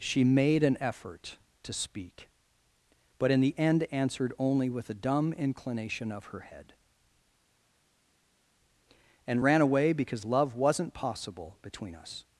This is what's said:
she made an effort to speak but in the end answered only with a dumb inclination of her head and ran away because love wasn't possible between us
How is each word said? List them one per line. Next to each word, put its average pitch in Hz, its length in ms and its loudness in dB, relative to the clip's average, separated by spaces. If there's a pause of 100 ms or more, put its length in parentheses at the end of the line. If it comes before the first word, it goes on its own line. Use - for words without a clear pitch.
she - 200 2
made 139 400 4
an 135 160 2
effort - 580 -8 (240)
to - 100 -12
speak - 600 -10 (880)
but 131 100 4
in 135 100 6
the 135 160 4
end 160 360 4
answered 135 480 -2
only 135 280 2
with 123 220 -6
a 110 60 -4
dumb 139 360 0
inclination 120 800 -6
of 104 220 -12
her 101 60 -10
head 73 340 -18 (2500)
and 120 180 2
ran 151 200 6
away 143 320 4
because 120 320 -4
love 127 280 0
wasn't 147 380 0
possible 95 680 -8
between 98 320 -12
us - 320 -18 (140)